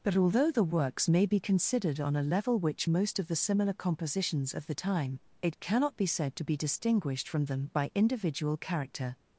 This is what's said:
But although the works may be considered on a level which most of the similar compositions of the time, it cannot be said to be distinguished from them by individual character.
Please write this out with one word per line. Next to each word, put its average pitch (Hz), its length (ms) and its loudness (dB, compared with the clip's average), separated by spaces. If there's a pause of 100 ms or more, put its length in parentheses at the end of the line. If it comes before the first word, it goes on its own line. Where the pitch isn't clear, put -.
But 190 140 2
although 196 320 4
the 240 140 2
works 156 440 0
may 175 200 6
be 202 120 2
considered 190 600 0
on 143 160 0
a 147 80 0
level 196 340 0
which 165 320 0
most 180 320 0
of 165 80 -4
the 165 80 -2
similar 202 380 0
compositions 160 800 -2
of 156 120 -6
the 147 100 -4
time, 147 460 -2 (220)
it 170 200 -2
cannot 262 340 0
be 190 120 0
said 147 300 -2
to 156 80 -4
be 151 120 0
distinguished 151 720 -2
from 147 160 0
them 139 280 -2
by 143 220 0
individual 196 600 0
character. 131 600 -4 (220)